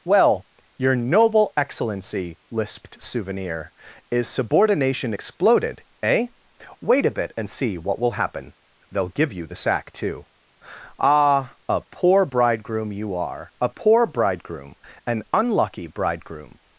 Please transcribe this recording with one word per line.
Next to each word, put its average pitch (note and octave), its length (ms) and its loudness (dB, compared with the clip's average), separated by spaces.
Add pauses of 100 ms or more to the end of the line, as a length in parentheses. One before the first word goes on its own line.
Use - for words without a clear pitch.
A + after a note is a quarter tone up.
'Well, D3+ 440 4 (320)
your C3 160 2
noble G#3 600 2
Excellency,' G2 840 -4 (100)
lisped - 540 -6
Souvenir, F#2 680 -6 (380)
'is A#2+ 180 0
subordination C3+ 880 0
exploded, F3 720 0 (220)
eh? F3 240 0 (520)
Wait B3 240 2
a C#3 60 4
bit F#2+ 260 -6
and G#2+ 140 -6
see G#2+ 260 -2
what F2 220 -4
will A#2+ 140 0
happen! E2+ 420 -6 (380)
They'll F#2+ 160 -2
give C#3 240 -2
you F2 120 -8
the E2+ 140 -8
sack - 360 -2
too. D#2+ 340 -8 (720)
Ah, C#3+ 580 2 (100)
a G2+ 140 0
poor F#3 460 2
bridegroom A#2 680 0
you G2+ 240 -6
are, D#2 460 -6
a B2 80 0
poor A3+ 360 4
bridegroom, F#2 720 -4 (320)
an A#2 160 -2 (100)
unlucky E3 540 0
bridegroom! D#2+ 720 -6 (200)